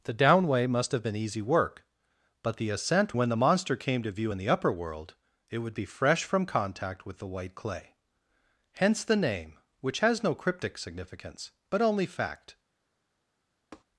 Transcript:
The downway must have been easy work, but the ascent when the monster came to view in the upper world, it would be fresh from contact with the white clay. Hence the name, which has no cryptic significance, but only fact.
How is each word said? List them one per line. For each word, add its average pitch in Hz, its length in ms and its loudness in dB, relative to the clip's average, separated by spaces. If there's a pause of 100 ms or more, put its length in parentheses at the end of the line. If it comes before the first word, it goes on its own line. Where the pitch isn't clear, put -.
The 131 100 -6
downway 139 560 6
must 120 240 0
have 117 100 -2
been 107 120 -2
easy 107 260 -4
work, 123 440 0 (560)
but 113 160 -4
the 110 140 -2
ascent 180 460 0
when 123 120 4
the 113 140 2
monster 165 320 4
came 123 280 -2
to 110 100 -4
view 110 180 -2
in 101 80 -4
the 95 140 -2
upper 180 200 2
world, 82 440 -8 (340)
it 117 100 -6
would 113 140 -6
be 101 140 -6
fresh - 380 2
from 190 200 0
contact 98 640 -4
with 98 120 -12
the 104 80 -10
white 92 280 -8
clay. 87 400 -10 (760)
Hence 208 300 2
the 220 140 0
name, 95 420 -2 (220)
which 131 200 -4
has 226 220 2
no 160 120 2
cryptic - 420 -4
significance, - 760 -12 (200)
but 202 100 0
only 208 260 2
fact. - 480 -8 (1400)